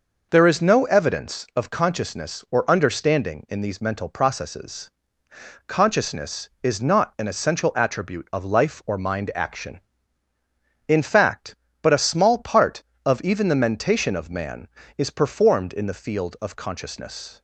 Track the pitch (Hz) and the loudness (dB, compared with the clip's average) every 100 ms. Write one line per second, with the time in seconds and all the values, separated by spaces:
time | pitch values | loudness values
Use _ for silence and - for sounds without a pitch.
0 | _ _ _ 170 170 151 170 240 269 202 | _ _ _ 6 6 4 4 4 6 4
1 | 156 80 62 - - - - - 175 170 | 4 -2 -6 -14 -4 -4 -4 -2 -2 0
2 | 117 82 78 - _ 123 - 180 139 - | -6 -6 -10 -12 _ 0 2 4 4 2
3 | 151 151 92 78 - 101 101 98 110 104 | 0 0 -2 -10 -8 -6 -6 -4 -6 -6
4 | 85 - 135 - - - - - - _ | -10 0 -2 0 -10 -12 -14 -16 -18 _
5 | _ _ _ - - - - - 214 156 | _ _ _ -20 -20 -20 -8 2 2 2
6 | - 85 76 - - _ 127 101 131 208 | -4 -6 -8 -12 -16 _ -2 0 2 2
7 | - - 107 92 - 170 165 123 113 - | 2 -4 -6 -2 -2 0 0 2 0 -2
8 | 95 90 - 95 95 107 151 - - 101 | -8 -10 -8 -8 2 2 2 -2 -6 -4
9 | 95 98 101 - 80 - - - _ _ | -2 -4 -4 -4 -6 -8 -14 -16 _ _
10 | _ _ _ _ _ _ _ _ - 156 | _ _ _ _ _ _ _ _ 0 2
11 | - 214 135 - - - _ _ 156 147 | 4 4 4 0 -18 -20 _ _ 2 2
12 | - 165 202 240 - 226 117 - _ _ | 0 2 2 2 2 2 2 -2 _ _
13 | 143 127 170 208 196 139 117 107 - 226 | 0 0 0 0 2 2 2 0 -2 0
14 | - 92 80 90 76 60 - - - - | 0 -4 -6 -6 -6 -10 -16 -20 -16 -6
15 | 139 - 143 - 214 131 92 - 104 87 | -6 0 -2 4 4 4 -2 -6 -6 -6
16 | - 101 87 - 104 - - 90 - - | -6 -4 -4 -6 -12 -8 -10 -8 -12 -12
17 | - - - - | -14 -14 -16 -18